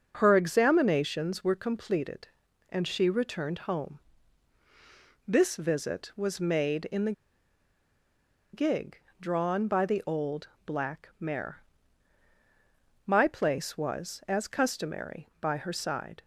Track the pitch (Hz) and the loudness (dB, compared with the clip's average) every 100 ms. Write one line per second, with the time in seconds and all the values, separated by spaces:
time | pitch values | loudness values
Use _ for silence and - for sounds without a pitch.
0 | _ - 208 196 170 - 240 330 247 147 | _ 4 6 6 6 4 6 6 6 4
1 | 147 - 165 185 185 190 233 226 - 180 | 2 -2 -4 -2 -2 -2 -2 -6 -2 -2
2 | - - - _ _ _ _ 185 180 - | -2 -10 -16 _ _ _ _ -4 -2 2
3 | 185 208 240 - 147 175 - 170 - 147 | 2 2 -2 -4 -4 -4 -4 -4 -4 -12
4 | _ _ _ _ _ _ _ _ - - | _ _ _ _ _ _ _ _ -20 -20
5 | - _ - 226 359 - 165 151 - - | -20 _ 2 4 4 0 0 0 -2 -6
6 | - - 202 185 175 160 147 151 - 202 | -8 -4 -4 -2 0 2 2 -2 -4 -2
7 | 214 208 _ _ _ _ _ _ _ _ | -2 -4 _ _ _ _ _ _ _ _
8 | _ _ _ _ _ 202 302 202 - - | _ _ _ _ _ -2 0 0 -4 -16
9 | _ _ 185 170 175 185 214 190 190 202 | _ _ -2 0 0 0 2 2 2 0
10 | - 160 147 151 - _ - 151 135 156 | 0 -2 -2 -4 -10 _ -6 -4 -4 -6
11 | - _ 160 139 76 - _ _ _ _ | -18 _ -6 -4 -6 -12 _ _ _ _
12 | _ _ _ _ _ _ _ _ _ _ | _ _ _ _ _ _ _ _ _ _
13 | - 196 302 - 165 139 - - 151 - | 2 4 4 2 0 0 -6 -6 -4 -4
14 | 175 - - 196 - - 262 - 156 - | -8 -12 -4 -4 -2 -2 -2 -2 -8 -8
15 | - - - _ 160 147 180 175 165 135 | -10 -12 -16 _ -4 -4 -6 -6 -4 -6
16 | - - | -8 -16